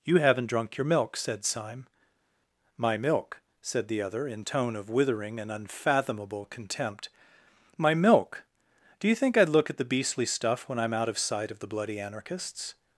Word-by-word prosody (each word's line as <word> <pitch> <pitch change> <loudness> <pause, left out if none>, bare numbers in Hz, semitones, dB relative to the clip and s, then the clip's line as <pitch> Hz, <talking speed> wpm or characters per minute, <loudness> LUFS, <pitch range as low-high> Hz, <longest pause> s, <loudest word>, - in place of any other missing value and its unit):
"You 170 +4 +5
haven't 130 -6 +5
drunk 115 -1 -2
your 135 - -1
milk," 165 +1 +2
said 105 -2 -4
Syme. 120 +4 -3 0.9
"My 115 -2 +1
milk!" - - -1 0.2
said - - -3
the 110 -2 -2
other, 110 +8 -4
in 110 -4 -9
tone 120 -4 -1
of 105 +1 -10
withering 115 -4 0
and 110 0 -8
unfathomable 105 -2 -2
contempt, 110 -1 -7 0.7
"my 155 -1 +5
milk! 195 +8 +5 0.6
Do 205 - 0
you 225 - +6
think 255 0 +1
I'd 200 -7 +8
look 155 0 +5
at - - -7
the 135 - -1
beastly 130 -1 0
stuff 120 +3 -1
when 125 -3 -3
I'm 115 0 0
out 115 +1 0
of 105 - -6
sight 105 +1 -1
of 110 - -13
the - - -10
bloody 105 -1 -5
anarchists? 110 - -8
115 Hz, 180 wpm, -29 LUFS, 105-140 Hz, 0.9 s, I'd